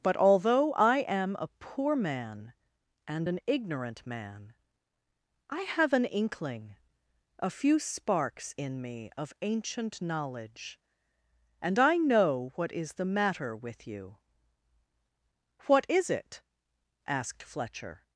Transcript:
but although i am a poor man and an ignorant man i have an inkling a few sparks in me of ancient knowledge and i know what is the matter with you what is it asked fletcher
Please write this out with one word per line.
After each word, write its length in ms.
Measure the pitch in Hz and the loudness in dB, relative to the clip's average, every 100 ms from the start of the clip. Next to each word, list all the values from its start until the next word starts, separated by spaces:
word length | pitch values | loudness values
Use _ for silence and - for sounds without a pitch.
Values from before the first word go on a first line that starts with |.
but 140 | 190 180 | 2 6
although 560 | 196 196 214 247 302 | 8 8 6 4 4
i 260 | - 220 269 | 4 4 4
am 360 | - 196 190 196 | 0 -2 -2 -4
a 100 | - _ | -8 _
poor 360 | - - 277 | -10 -4 0
man 580 | 294 180 131 113 107 110 _ _ _ _ _ - | 0 0 -2 -6 -10 -16 _ _ _ _ _ -8
and 220 | 156 170 | -4 -2
an 120 | 180 - | -2 -2
ignorant 600 | 285 208 143 123 110 123 | -4 -2 -4 -6 -8 -10
man 460 | 117 104 101 104 _ _ _ _ _ _ _ _ _ - | -8 -8 -12 -18 _ _ _ _ _ _ _ _ _ -10
i 120 | 330 | -8
have 320 | 381 - 311 | -4 2 4
an 120 | 262 | 4
inkling 720 | 247 202 214 - 151 117 107 101 _ _ _ _ _ - | 2 0 -2 -4 -6 -6 -12 -20 _ _ _ _ _ -6
a 100 | 185 | -6
few 300 | - 277 302 | 0 2 2
sparks 760 | - - - 180 131 - - - | 0 -6 0 0 0 -6 -14 -8
in 240 | 139 131 | -6 -6
me 300 | 123 120 107 - | -8 -10 -10 -10
of 160 | 156 - | -10 -6
ancient 600 | 208 220 - - 226 - | -4 -2 -4 -6 -6 -4
knowledge 800 | 170 160 143 123 110 117 - - _ _ _ _ _ _ _ _ | -4 -2 -4 -8 -12 -14 -16 -16 _ _ _ _ _ _ _ _
and 180 | 170 190 | 0 4
i 180 | 269 339 | 6 6
know 540 | 311 226 175 131 127 | 4 6 4 2 -4
what 160 | - 170 | -4 -4
is 220 | - 160 | -4 -8
the 120 | - | -6
matter 500 | 185 202 208 175 131 | -2 0 0 0 -6
with 320 | 110 117 - - | -8 -10 -12 -12
you 320 | 101 95 104 _ _ _ _ _ _ _ _ _ _ _ _ _ _ - | -12 -12 -18 _ _ _ _ _ _ _ _ _ _ _ _ _ _ 4
what 200 | 277 - | 4 6
is 220 | 349 349 | 0 2
it 320 | 139 - - _ _ _ _ _ _ - | -4 -6 -20 _ _ _ _ _ _ -4
asked 360 | 139 117 - | -4 -4 -12
fletcher 600 | - 151 117 - 101 82 _ | -12 -8 -8 -8 -14 -14 _